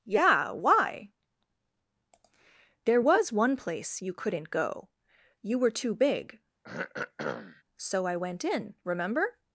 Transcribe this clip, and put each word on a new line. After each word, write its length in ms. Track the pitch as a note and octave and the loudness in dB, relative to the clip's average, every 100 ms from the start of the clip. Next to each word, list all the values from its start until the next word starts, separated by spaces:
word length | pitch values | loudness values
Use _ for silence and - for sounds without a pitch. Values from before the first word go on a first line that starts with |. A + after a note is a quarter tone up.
"Yeah, 460 | - A#3 F4 E3+ C3+ | 0 2 4 4 2
why?" 600 | F#2+ A3 G#4+ - - G3+ _ _ _ _ _ _ _ _ _ _ _ _ _ _ _ _ _ | 0 4 4 4 -6 -16 _ _ _ _ _ _ _ _ _ _ _ _ _ _ _ _ _
"There 160 | - A#3+ | 2 4
was 320 | B3 G4 F#4+ | 6 4 4
one 240 | G#3 A#3+ C4+ | 2 2 0
place 460 | - E3 - - | -4 -8 -10 -8
you 120 | F#3 | -10
couldn't 380 | F3 G#3+ F3 D#3+ | -6 -4 -4 -4
go. 380 | D#3+ D3+ - - _ _ _ _ _ | -2 -2 -4 -14 _ _ _ _ _
You 160 | G3 B3 | -4 0
were 120 | B3 | 0
too 240 | A3 A#3+ | 0 -4
big, 460 | G3 C#4 D#3 - - _ _ - - - - - - - B1 F#3 - _ _ | 2 2 2 -6 -20 _ _ -14 -10 -10 -8 -10 -6 -6 -6 -12 -20 _ _
so 300 | - F#3+ F#3 | -6 -2 -2
I 100 | F3 | -2
went 280 | F3+ F3+ | -4 -4
in, 300 | D#4+ D#4+ - - | -2 -4 -6 -10
remember?" 540 | F3+ F3 F3 B3+ A4 _ _ | -6 -4 -2 -2 -2 _ _